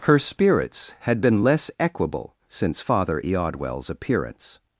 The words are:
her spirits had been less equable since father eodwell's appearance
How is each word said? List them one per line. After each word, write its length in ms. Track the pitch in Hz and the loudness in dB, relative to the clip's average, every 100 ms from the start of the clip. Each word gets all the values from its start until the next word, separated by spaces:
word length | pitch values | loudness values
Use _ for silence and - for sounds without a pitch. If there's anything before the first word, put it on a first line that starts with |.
her 120 | - 147 | 6 4
spirits 760 | - - 196 123 62 - - - | 2 2 4 4 0 -8 -14 -8
had 200 | - 117 | -2 2
been 240 | 95 110 | 4 4
less 260 | 117 156 - - | 4 2 -2 -4
equable 560 | 170 - 78 69 - _ _ | -4 0 -4 -4 -10 _ _
since 320 | - 82 78 | -2 -2 -2
father 420 | - 113 92 78 | 0 0 0 -2
eodwell's 640 | 85 92 82 69 67 65 65 | 0 -2 -2 -4 -6 -6 -8
appearance 720 | 76 - 113 60 - - - _ | -10 -2 -2 -2 -10 -18 -20 _